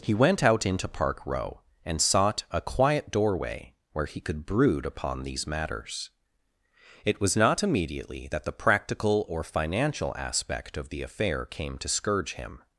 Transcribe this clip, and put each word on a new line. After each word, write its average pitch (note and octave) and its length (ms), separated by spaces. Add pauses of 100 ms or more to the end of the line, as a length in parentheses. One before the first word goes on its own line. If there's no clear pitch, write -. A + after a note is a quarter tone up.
He A2 140
went D3+ 260
out A2+ 240
into F#2 220
Park - 380
Row, B1+ 360 (240)
and D#2+ 160
sought G2+ 500
a E2+ 100
quiet C#3+ 500
doorway F#2 640 (200)
where D2+ 120
he - 160
could D2+ 240
brood F#2 400
upon C2 380
these C2+ 240
matters. D2+ 640 (960)
It G#2 140
was G2 160
not A#2+ 280
immediately D2 680
that D2 140
the D2 80
practical G#2+ 760
or E2 140
financial D#2+ 760
aspect B1+ 600
of C#2 120
the D2 120
affair C#2 440
came C2+ 320
to - 100
scourge G2 460
him. - 280 (160)